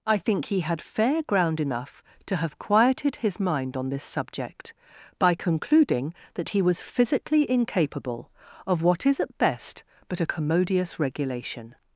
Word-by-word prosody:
I 220 Hz, -1 st, +4 dB
think 205 Hz, -1 st, -1 dB
he 195 Hz, -3 st, -1 dB
had 165 Hz, -1 st, -3 dB
fair 260 Hz, +9 st, +1 dB
ground 175 Hz, -, +1 dB
enough 135 Hz, -3 st, -4 dB, 0.2 s
to 195 Hz, -, -1 dB
have 165 Hz, -2 st, -4 dB
quieted 250 Hz, +7 st, +3 dB
his 210 Hz, -6 st, -2 dB
mind 140 Hz, -8 st, -1 dB
on 130 Hz, 0 st, -3 dB
this 140 Hz, +1 st, -4 dB
subject, -, -, -5 dB, 0.4 s
by 180 Hz, -1 st, +5 dB
concluding 170 Hz, -, +2 dB, 0.2 s
that 170 Hz, -, -2 dB
he 200 Hz, -2 st, +2 dB
was 180 Hz, -1 st, +2 dB
physically 295 Hz, +5 st, +2 dB
incapable 165 Hz, -, -1 dB, 0.3 s
of 180 Hz, -3 st, +1 dB
what 175 Hz, +7 st, +3 dB
is 275 Hz, 0 st, +4 dB
at -, -, -3 dB
best -, -, 0 dB, 0.2 s
but 180 Hz, -1 st, -3 dB
a -, -, +2 dB
commodious 175 Hz, +3 st, 0 dB
regulation. 125 Hz, -5 st, -4 dB
175 Hz, 155 wpm, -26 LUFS, 150-215 Hz, 0.4 s, by